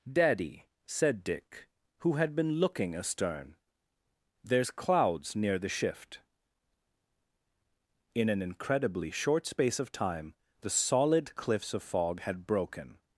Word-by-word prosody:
"Daddy," 170 Hz, +4 st, +2 dB, 0.2 s
said -, -, +1 dB
Dick, -, -, -7 dB, 0.3 s
who 170 Hz, -, +2 dB
had 155 Hz, 0 st, +1 dB
been 160 Hz, -1 st, +1 dB
looking 155 Hz, -, 0 dB
astern, 80 Hz, -5 st, -3 dB, 0.9 s
"there's 125 Hz, -1 st, +2 dB
clouds 85 Hz, -, +2 dB
near 100 Hz, -3 st, +1 dB
the -, -, -4 dB
shift." -, -, -4 dB, 1.9 s
In 115 Hz, -1 st, +2 dB
an 100 Hz, -3 st, +1 dB
incredibly 90 Hz, -, -2 dB
short 155 Hz, -, +1 dB
space 125 Hz, +1 st, +1 dB
of 135 Hz, -5 st, -5 dB
time 80 Hz, -4 st, -4 dB, 0.3 s
the -, -, -6 dB
solid 150 Hz, +3 st, +4 dB
cliffs 110 Hz, -4 st, -2 dB
of -, -, -3 dB
fog 85 Hz, 0 st, -1 dB
had 90 Hz, -2 st, -6 dB
broken. 105 Hz, -1 st, -3 dB
110 Hz, 125 wpm, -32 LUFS, 90-150 Hz, 1.9 s, solid